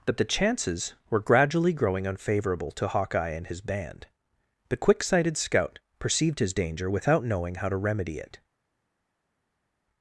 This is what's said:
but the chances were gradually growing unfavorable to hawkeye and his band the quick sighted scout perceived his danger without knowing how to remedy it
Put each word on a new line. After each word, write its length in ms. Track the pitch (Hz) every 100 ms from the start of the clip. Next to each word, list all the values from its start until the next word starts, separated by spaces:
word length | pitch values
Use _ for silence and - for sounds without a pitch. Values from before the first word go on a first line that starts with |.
but 120 | - 113
the 80 |
chances 680 | 104 - 202 247 - 87 - - _
were 100 | 110
gradually 540 | 104 123 143 165 175
growing 340 | 156 104 95 98
unfavorable 640 | 95 - 104 101 87 73
to 160 | - 101
hawkeye 440 | 104 95 92 82
and 160 | 80 87
his 140 | 85
band 460 | 101 101 76 50 - _ _ _ _ _ _
the 80 | -
quick 260 | - 214
sighted 340 | - 185 165 156
scout 420 | - 101 82 - _ _
perceived 400 | 120 - 160 147
his 140 | 101
danger 360 | 101 82 80 92
without 340 | 98 - 160
knowing 320 | 120 95 87
how 140 | 90 98
to 80 | 95
remedy 400 | 104 107 82 76
it 220 | - - _ _ _ _ _ _ _ _ _ _ _ _ _ _ _ _